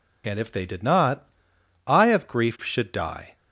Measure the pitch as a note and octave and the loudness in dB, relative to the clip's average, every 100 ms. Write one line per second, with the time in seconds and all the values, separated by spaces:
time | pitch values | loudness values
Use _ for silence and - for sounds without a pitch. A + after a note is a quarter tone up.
0 | _ _ - G2+ G#2+ G2+ F#2 F#2 A2 F#3 | _ _ -8 -6 -6 -6 -6 -4 0 2
1 | C#3 C#3 _ _ _ _ _ _ - D3+ | 2 -2 _ _ _ _ _ _ 0 4
2 | A3+ G#3+ - A#2+ A#2 - - - A2 G2+ | 4 2 0 0 0 -2 -6 -4 -4 -4
3 | E2 D#2+ - _ _ | -6 -8 -16 _ _